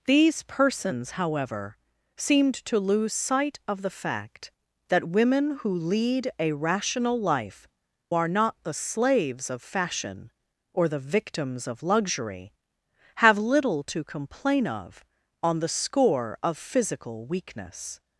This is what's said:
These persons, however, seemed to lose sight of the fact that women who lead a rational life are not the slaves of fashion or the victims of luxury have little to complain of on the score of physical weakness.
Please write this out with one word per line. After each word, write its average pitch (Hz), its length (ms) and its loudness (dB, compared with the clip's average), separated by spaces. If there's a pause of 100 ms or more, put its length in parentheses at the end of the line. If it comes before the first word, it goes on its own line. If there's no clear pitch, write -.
These 302 380 6
persons, 190 680 0
however, 135 640 -4 (400)
seemed 285 380 4 (100)
to 226 140 0
lose 208 340 0
sight 277 540 -2
of 196 140 -4
the 190 80 -4
fact 113 600 -8 (380)
that 180 180 2
women 262 500 2
who 208 160 -2
lead 226 640 0
a 160 140 2
rational 196 680 0
life 139 480 -2 (460)
are 165 140 2
not 214 360 0
the 156 100 -6
slaves 214 760 0
of 127 120 -6
fashion 117 720 -6 (420)
or 175 140 4
the 147 120 -2
victims 135 680 -4
of 117 140 -8
luxury 143 680 -2 (640)
have 220 220 6
little 220 460 2
to 160 200 -6
complain 247 640 -2
of 107 380 -6 (380)
on 165 180 2
the 160 80 -2
score 135 760 0
of 165 160 -2
physical 123 680 -4
weakness. - 720 -10 (200)